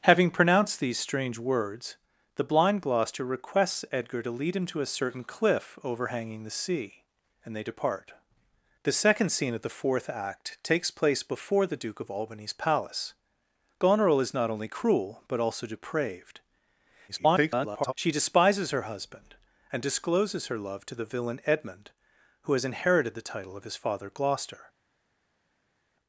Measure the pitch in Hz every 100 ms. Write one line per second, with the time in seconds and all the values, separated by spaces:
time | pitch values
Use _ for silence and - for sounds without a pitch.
0 | - 170 180 - 170 185 208 - 131 113
1 | - 139 127 113 123 127 104 113 - -
2 | _ _ _ - 139 156 185 208 143 120
3 | 113 - 127 131 - 196 185 - - 131
4 | 117 120 120 120 156 190 180 160 135 -
5 | 127 127 120 - 220 143 - - 131 120
6 | 120 120 113 110 110 - - 170 101 -
7 | _ _ _ _ - 107 107 - 135 98
8 | - - _ _ _ _ _ _ - -
9 | 214 214 196 - 135 113 117 - 135 127
10 | - 120 98 - - - - 170 - -
11 | 156 131 - 131 - 196 190 139 113 -
12 | 110 101 110 110 107 - 160 147 98 -
13 | - - _ _ _ _ _ _ 185 208
14 | 202 143 127 135 113 110 107 - 233 156
15 | 95 113 _ 123 117 - 107 110 - 160
16 | 127 87 - - _ _ _ _ _ _
17 | - - 151 180 156 120 107 104 135 -
18 | 175 147 - 180 185 202 165 135 110 101
19 | - - - - _ _ _ 131 135 -
20 | - 175 208 175 - 117 98 98 - 117
21 | 110 123 120 117 - 151 107 90 - _
22 | _ _ _ _ - 131 131 131 180 180
23 | 117 113 - 110 95 98 110 - 117 101
24 | 98 - 139 139 - - - _ _ _
25 | _ _ _ _ _ _ _ _ _ _